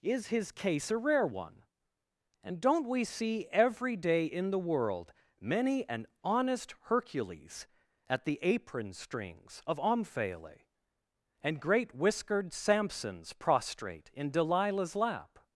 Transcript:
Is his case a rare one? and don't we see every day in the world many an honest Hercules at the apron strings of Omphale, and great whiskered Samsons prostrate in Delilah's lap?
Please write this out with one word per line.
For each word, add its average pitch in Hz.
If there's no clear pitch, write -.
Is 226
his 220
case 165
a 220
rare 262
one? 92
and 180
don't 277
we 247
see 226
every 233
day 165
in 185
the 190
world 117
many 240
an 113
honest 247
Hercules 101
at -
the 147
apron 131
strings -
of 160
Omphale, 117
and 151
great 208
whiskered 196
Samsons 135
prostrate 110
in 143
Delilah's 175
lap? 202